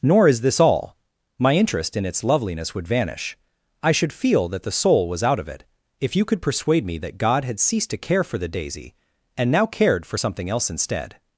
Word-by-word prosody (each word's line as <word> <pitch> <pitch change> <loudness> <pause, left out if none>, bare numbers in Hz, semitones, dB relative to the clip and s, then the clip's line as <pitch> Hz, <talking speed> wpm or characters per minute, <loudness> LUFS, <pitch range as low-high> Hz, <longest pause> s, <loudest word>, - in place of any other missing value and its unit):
Nor 180 +11 +6
is 120 -5 +4
this 135 0 +2
all: - - +3 0.4
my 130 +3 +4
interest 125 - +1
in 100 - -2
its 90 +2 -3
loveliness 105 - -1
would 95 -5 -8
vanish, 120 +3 -3 0.5
I 160 - +4
should 160 -1 +1
feel 255 - +1
that 95 -1 -7
the - - -6
soul 85 - +3
was 85 -1 -5
out - - +2
of - - -9
it, - - -13 0.4
if 135 - -3
you 205 +3 +3
could 220 -4 -2
persuade 155 +3 +1
me 85 -2 -6
that - - -10
God 135 +3 +1
had 120 -5 -6
ceased 220 - +2
to - - -4
care 185 +2 0
for - - -6
the 90 - -5
daisy, 80 -4 -9 0.4
and 125 -1 +1
now 215 - +4
cared 215 - +1
for - - -7
something 90 - -3
else 115 -3 0
instead. 80 - -4
125 Hz, 220 wpm, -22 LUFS, -, 0.5 s, Nor